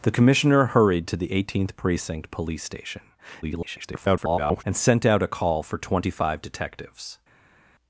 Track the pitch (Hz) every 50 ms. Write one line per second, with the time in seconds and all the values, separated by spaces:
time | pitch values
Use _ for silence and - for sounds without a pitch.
0 | - 113 - - 120 127 139 - - 147 139 139 131 - - 117 110 101 90 87
1 | 82 - - 82 90 - 98 95 98 - - 101 98 92 - - - 95 87 85
2 | - - 82 78 76 - - - 82 82 80 78 - - - - - - - -
3 | _ _ _ _ - - - - - 80 80 85 85 - - - - - - -
4 | - 98 95 87 - 82 85 90 78 73 85 - - 101 95 - - 131 120 117
5 | - 120 107 98 95 - - - 92 87 80 80 78 - - 82 - - 98 90
6 | - 92 - - 78 78 78 78 - 65 - - 82 73 - - 73 - _ -
7 | - - - _ _ _ _ _ _ _ _ _ _ _ _ _ _